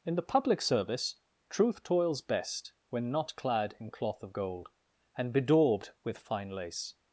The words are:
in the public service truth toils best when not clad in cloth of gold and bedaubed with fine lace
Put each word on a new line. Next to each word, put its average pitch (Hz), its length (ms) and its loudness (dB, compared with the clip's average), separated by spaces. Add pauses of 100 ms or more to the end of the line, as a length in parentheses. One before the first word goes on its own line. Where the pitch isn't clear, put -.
in 170 100 0
the 175 60 0
public 247 400 2
service 113 560 0 (320)
truth 220 340 2
toils 175 380 2
best - 520 -4 (160)
when 120 220 -2
not 156 240 -2
clad 107 440 -2
in 110 120 -12
cloth - 320 -6
of 95 120 -14
gold 92 360 -4 (480)
and 123 160 -4
bedaubed 135 580 4 (140)
with 113 140 -4
fine 101 320 -6
lace 90 440 -8 (180)